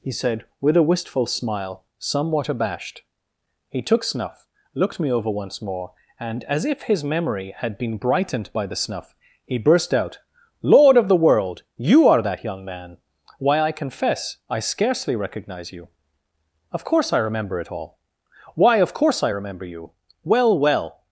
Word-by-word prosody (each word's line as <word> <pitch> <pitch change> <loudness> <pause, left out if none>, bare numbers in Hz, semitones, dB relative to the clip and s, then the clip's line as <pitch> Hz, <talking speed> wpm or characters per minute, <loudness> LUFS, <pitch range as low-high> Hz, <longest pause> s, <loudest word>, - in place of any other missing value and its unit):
he 135 - -6
said, 120 -2 -3 0.2
with 150 +3 +2
a 170 - +7
wistful 160 -7 0
smile, 95 -5 -5 0.2
somewhat 150 -1 -2
abashed. - - -5 0.7
He 130 - -5
took 230 - +1
snuff, - - -5 0.3
looked 190 0 -2
me 145 -6 -1
over 115 -2 -1
once 100 0 -6
more, 90 -2 -7 0.3
and, 115 0 -7
as 145 +2 -2
if 295 -3 -3
his 200 -9 0
memory 145 - -3
had 115 -5 -6
been 115 -3 -5
brightened 125 - -1
by 105 -2 -3
the - - -9
snuff, - - -5 0.3
he 125 - -3
burst 160 +8 +3
out: - - -1 0.4
"Lord 275 -3 +8
of 225 - +5
the 190 - +6
World! 95 - +2
You 245 - +6
are - - +6
that 100 -3 -5
young 95 0 -7
man! 90 -2 -12 0.4
Why, 140 +3 +2
I 155 0 +1
confess 145 -5 -4
I - - -2
scarcely - - -1
recognize 90 -1 -8
you. 85 -2 -15 0.8
Of - - -6
course 325 -3 +1
I - - +4
remember 110 -5 -3
it 85 - -10
all. - - -10 0.6
Why, 235 -2 +6
of 185 - +2
course 305 -3 +1
I - - +2
remember 100 -2 -6
you. 85 -1 -13 0.3
Well, 235 -5 +4
well! 145 +1 0
125 Hz, 170 wpm, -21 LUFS, 100-165 Hz, 0.8 s, Lord